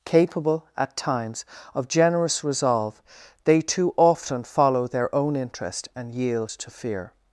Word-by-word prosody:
Capable, 160 -2 +2
at 135 - -3
times, 115 -5 -3 0.3
of 135 -2 -4
generous 165 +2 +3
resolve, 125 -7 0 0.4
they 155 +1 +6
too 180 +3 0
often 165 -7 +4
follow 130 -1 +3
their 125 0 -2
own 145 +1 +1
interest 130 -3 -6
and 120 -2 -11
yield 120 -3 -2
to 120 - -10
fear. 105 -7 -8
135 Hz, 140 wpm, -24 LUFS, 120-160 Hz, 0.4 s, they